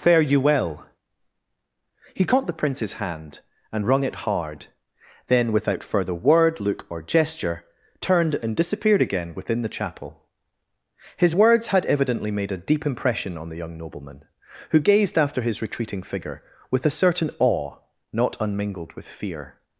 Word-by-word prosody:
Fare 170 -1 +6
you 140 -2 +2
well!" 135 - 0 1.3
He 185 - 0
caught 260 -2 +3
the 165 -2 -6
Prince's 130 -7 +1
hand, 80 -5 -8 0.3
and 105 -1 -2
wrung 135 +3 +2
it - - -6
hard; 80 -7 -4 0.6
then, 120 -2 +2
without 105 -3 -1
further 95 -4 -2
word, 165 - +3
look, 100 0 -3
or 85 -2 -8
gesture, 155 - 0 0.3
turned 170 -5 +2
and 115 -5 -4
disappeared 210 - +3
again 85 -3 -2
within 115 0 -3
the 110 - -4
chapel. - - -8 0.9
His 175 -2 +3
words 230 +4 +5
had 190 -3 +2
evidently 125 -6 0
made 100 -1 -3
a 95 -1 -7
deep 150 0 0
impression 115 - -2
on 80 +1 -10
the 80 - -10
young 85 -1 -9
nobleman, 70 -3 -13 0.5
who 155 +5 +5
gazed 205 -5 +4
after 145 -4 +1
his 115 -3 -2
retreating 110 -3 -5
figure - - -8 0.3
with 130 +3 -1
a 150 0 +5
certain 175 -4 +3
awe 75 - 0 0.3
not - - 0
unmingled 100 -5 -4
with - - -12
fear. - - -10
120 Hz, 160 wpm, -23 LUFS, 95-160 Hz, 1.3 s, Fare